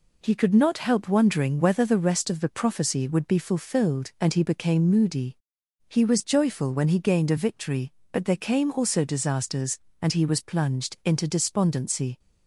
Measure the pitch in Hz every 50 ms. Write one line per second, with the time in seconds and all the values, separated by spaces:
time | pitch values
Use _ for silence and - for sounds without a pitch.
0 | _ _ _ _ - - 214 - 233 185 190 220 285 330 339 - - 233 254 208
1 | - 185 190 214 226 208 - 151 139 135 143 147 160 185 196 247 240 220 233 196
2 | 170 180 180 - - - 185 160 165 151 _ - - 233 - - 156 - - 135
3 | 131 131 156 160 156 - 190 175 - - 190 160 - - - 262 233 170 139 135
4 | 131 - _ _ 180 165 - 175 165 175 165 - - 170 165 165 165 175 196 220
5 | 226 185 - 135 127 127 - _ _ _ _ _ _ _ _ _ _ _ - 240
6 | 233 214 240 220 - - 277 285 302 269 - - 147 131 131 139 147 156 175 190
7 | - 202 185 170 160 151 156 151 170 226 - _ - - 139 131 127 135 _ _
8 | - _ - 196 185 - 180 - - - 240 269 285 294 269 262 247 - - 175
9 | 151 143 147 139 - 147 139 135 131 - - 139 131 131 - - _ - _ _
10 | - 165 156 170 160 151 156 - - - - 170 151 139 131 127 127 - - _
11 | _ 180 165 151 170 151 - 170 - - _ 208 190 175 139 131 127 - - -
12 | 139 127 123 _ _ _ _ _ _